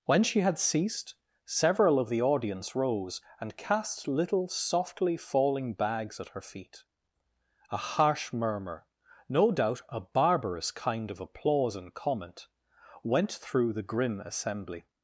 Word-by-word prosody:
When 220 - +6
she 230 -2 +3
had 190 -3 +2
ceased 175 +11 +1 0.3
several 165 -2 +5
of 125 -3 -1
the 115 -1 0
audience 120 -9 0
rose 115 -9 -1 0.2
and 110 -2 -9
cast 210 -3 -2
little 175 +6 +1
softly 180 0 0
falling 135 -5 0
bags 105 +1 -3
at - - -9
her - - -10
feet. - - -15 0.9
A - - -3
harsh 150 -1 +2
murmur, 110 -6 -4 0.4
no - - +5
doubt - - 0
a - - -5
barbarous 85 -2 +1
kind 110 -2 -4
of 100 - -9
applause 130 +3 0
and 90 -2 -12
comment, - - -5 0.6
went 135 - +2
through 120 -4 0
the 110 - -4
grim 110 0 -2
assembly. 90 -5 -6
130 Hz, 140 wpm, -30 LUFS, 105-165 Hz, 0.9 s, When